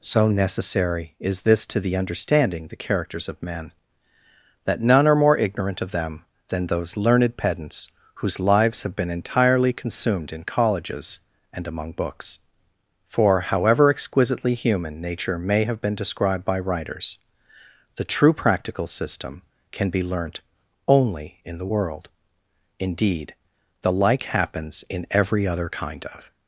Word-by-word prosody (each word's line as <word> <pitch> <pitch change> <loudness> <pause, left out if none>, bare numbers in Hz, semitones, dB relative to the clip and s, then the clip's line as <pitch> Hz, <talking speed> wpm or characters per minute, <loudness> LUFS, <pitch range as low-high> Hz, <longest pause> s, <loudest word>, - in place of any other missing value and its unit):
So 110 -1 +5
necessary 90 -4 +2
is 95 -1 -1
this 110 0 +5
to - - -1
the 95 -1 -3
understanding 95 - +1
the - - -14
characters - - -2
of - - -12
men, 85 -3 -8 0.9
that - - -1
none 130 +5 +6
are 150 - +7
more 150 0 +5
ignorant 100 -2 -3
of 90 - -6
them 80 -1 -6 0.2
than 90 -1 -3
those 85 +3 -2
learned 120 +2 +3
pedants 75 -3 -1 0.3
whose - - -1
lives 105 +4 +4
have 100 -3 -6
been 90 -1 -3
entirely 125 +8 +2
consumed 105 - -2
in 80 +1 -11
colleges, 110 -6 -1 0.3
and 90 -1 -8
among 80 -1 -8
books; - - -1 0.7
for 100 -5 +3
however 110 +11 +4
exquisitely 125 -3 +2
human 85 -10 -2
nature 85 +1 -4
may 100 +5 +1
have 115 -1 -5
been 105 -2 -2
described 95 -2 -1
by 95 0 -2
writers, 90 -4 -2 0.8
the - - -4
true 150 +2 +5
practical 115 - -1
system - - -1 0.3
can 100 -2 -3
be 95 - -1
learnt 90 -3 -6 0.5
only 90 - +2
in 85 -1 -11
the 95 +2 -7
world. 100 -8 -3 0.7
Indeed 95 -3 -3 0.5
the 90 - +1
like 100 +2 +2
happens 80 -1 -1
in 90 -2 -7
every 100 +1 +2
other 85 -2 -3
kind - - -8
of - - -15
95 Hz, 145 wpm, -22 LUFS, 85-110 Hz, 0.9 s, are